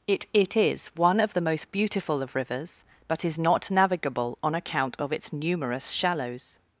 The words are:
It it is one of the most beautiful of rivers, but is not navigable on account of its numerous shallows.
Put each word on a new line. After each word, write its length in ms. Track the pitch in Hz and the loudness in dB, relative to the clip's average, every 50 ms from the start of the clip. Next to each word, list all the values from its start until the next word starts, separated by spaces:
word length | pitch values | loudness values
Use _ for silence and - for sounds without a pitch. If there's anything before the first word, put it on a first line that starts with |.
| _ | _
It 180 | - 196 - - _ - | 0 -2 -2 -2 _ 2
it 240 | 214 190 190 - | 2 2 4 2
is 300 | - 202 151 139 135 - - _ | 2 2 2 2 -2 -8 -12 _
one 240 | 160 170 175 185 220 | 2 2 4 4 4
of 160 | 226 214 - | 2 2 0
the 60 | 180 | 0
most 300 | 170 160 160 151 - _ | 0 0 0 -2 -4 _
beautiful 520 | - 196 214 208 - 196 - - 151 139 135 | -2 0 0 0 0 -2 -2 0 -2 -2 -2
of 100 | 127 - | -2 -2
rivers, 520 | 135 127 - 123 127 156 180 - - - _ - _ _ | -4 -2 -2 -4 -6 -6 -8 -12 -14 -16 _ -20 _ _
but 160 | - 160 - - | -4 -4 -2 0
is 140 | 170 151 | -2 -2
not 320 | 160 165 165 175 - - - | 2 4 4 4 4 2 2
navigable 680 | 196 185 190 185 185 165 - 139 123 127 120 120 120 _ | 4 4 4 4 2 0 -2 -2 -2 0 -2 -2 -4 _
on 140 | - 156 156 | -2 0 0
account 400 | 170 - - - 147 131 131 - - | -2 -4 -2 -2 0 0 0 -2 -4
of 140 | 151 139 147 | -4 -4 -4
its 180 | - - - | -4 -4 -6
numerous 600 | - 147 151 170 180 170 143 123 120 131 - - | -6 -4 -2 0 0 0 0 -2 -4 -4 -4 -4
shallows. 680 | - - - 180 175 156 127 120 123 131 - - - - _ _ _ _ | -4 0 0 0 0 0 -4 -6 -8 -10 -12 -14 -14 -16 _ _ _ _